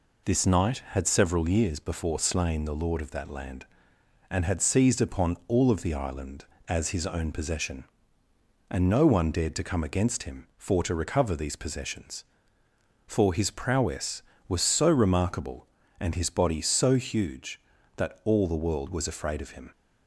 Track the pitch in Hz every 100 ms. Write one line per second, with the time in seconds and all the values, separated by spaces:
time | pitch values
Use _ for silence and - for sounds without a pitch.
0 | _ _ - 92 98 92 101 127 - 101
1 | 85 - 90 87 82 101 107 73 - 82
2 | 87 76 - 92 85 80 78 76 85 82
3 | 73 76 71 71 67 65 - _ _ _
4 | _ _ _ 92 85 90 - 135 131 117
5 | - - 87 87 - 120 131 98 87 71
6 | 69 65 67 69 - _ - 85 80 90
7 | 90 82 82 73 76 78 - 65 - _
8 | _ _ _ _ _ _ _ 95 90 117
9 | 160 98 82 82 80 - - 87 78 92
10 | 117 - - 65 - _ - 92 - 82
11 | 80 139 117 78 76 - 80 73 67 -
12 | - - - _ _ _ _ _ _ _
13 | _ - 101 85 101 - - 135 107 67
14 | - - - _ - 90 - - 156 147
15 | 101 90 90 - 67 62 _ _ _ _
16 | 90 92 85 - 87 78 - - 143 131
17 | - 113 90 64 - - _ _ _ -
18 | 87 - 110 110 90 82 82 78 67 85
19 | - - 78 76 71 - 65 _ _ _